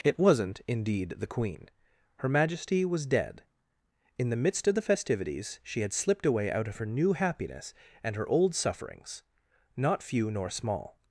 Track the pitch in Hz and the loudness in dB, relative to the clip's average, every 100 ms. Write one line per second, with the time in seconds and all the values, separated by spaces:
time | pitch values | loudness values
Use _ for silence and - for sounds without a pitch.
0 | 147 143 196 135 92 101 - 117 107 101 | 2 4 6 6 2 -4 -4 -2 0 0
1 | 87 - 107 - 110 80 - _ _ _ | -2 -4 -4 -2 -2 -4 -16 _ _ _
2 | _ - 131 143 160 170 - 185 185 170 | _ -6 0 2 2 0 0 0 2 -2
3 | 139 127 - - _ _ _ _ _ _ | 2 2 2 -10 _ _ _ _ _ _
4 | _ - 123 117 151 - - 202 - 98 | _ -2 0 2 2 2 2 2 2 0
5 | - 107 85 73 104 - - - 104 - | 2 -2 0 -4 -8 -12 -8 -4 -2 -2
6 | - 202 156 113 104 107 110 - 107 120 | 0 2 2 2 0 -2 -4 -6 -4 2
7 | 185 175 185 - 69 65 - - - - | 2 2 0 -2 -6 -8 -14 -18 -20 -8
8 | 113 104 - 147 185 - 107 87 - 50 | -6 -4 2 4 4 2 -2 -4 -10 -12
9 | - - _ _ _ _ _ - 139 196 | -16 -18 _ _ _ _ _ -4 -2 -2
10 | - 123 110 107 90 - 110 95 - _ | -2 -2 0 -2 -4 -4 -4 -4 -6 _
11 | _ | _